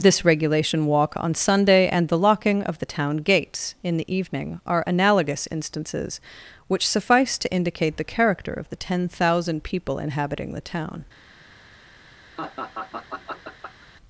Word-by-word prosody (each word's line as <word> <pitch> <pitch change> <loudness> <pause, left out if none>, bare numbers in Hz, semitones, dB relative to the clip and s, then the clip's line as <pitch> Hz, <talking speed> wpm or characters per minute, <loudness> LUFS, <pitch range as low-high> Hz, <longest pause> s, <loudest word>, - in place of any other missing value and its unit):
This 190 -2 +6
regulation 155 -1 +3
walk 150 0 +2
on 165 -1 -2
Sunday 195 0 +5
and 175 -2 +1
the 170 - +1
locking 205 +1 +3
of 165 - -6
the - - -7
town 145 -1 -3
gates 165 +1 +1
in 175 -2 -1
the 165 +3 -4
evening 170 -3 -5
are 170 -1 +1
analogous 180 -5 +2
instances 155 -1 -7 0.5
which 190 0 +1
suffice 245 +5 +3
to - - -4
indicate 175 -3 -1
the 155 - -3
character 215 +2 0
of 160 - -10
the - - -11
ten 180 -1 -3
thousand 170 -2 0
people 170 -7 -5
inhabiting 145 -1 -5
the - - -9
town. - - -8
170 Hz, 135 wpm, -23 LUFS, 155-190 Hz, 0.5 s, This